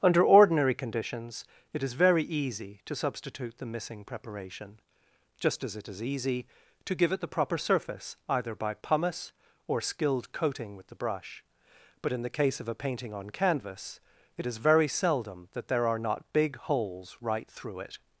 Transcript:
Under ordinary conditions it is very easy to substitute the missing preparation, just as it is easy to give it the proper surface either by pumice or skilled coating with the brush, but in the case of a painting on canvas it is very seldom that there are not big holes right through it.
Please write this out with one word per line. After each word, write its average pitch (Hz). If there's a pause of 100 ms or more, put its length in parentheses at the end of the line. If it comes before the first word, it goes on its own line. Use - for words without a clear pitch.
Under 180
ordinary 165
conditions 117 (300)
it 139
is 127
very 170
easy 113
to 151
substitute 127
the 131
missing 110
preparation, 104 (640)
just -
as 104
it 104
is 98
easy 127 (380)
to 190
give 160
it 185
the 170
proper 165
surface - (120)
either 117
by 107
pumice 160 (360)
or 131
skilled 135
coating 127
with 95
the -
brush, 104 (580)
but 143
in 120
the 123
case 139
of 110
a 113
painting 123
on 101
canvas 110 (400)
it 120
is 117
very 156
seldom 107
that 123
there 120
are 113
not 110 (100)
big 151
holes 95
right 113
through 98
it. - (220)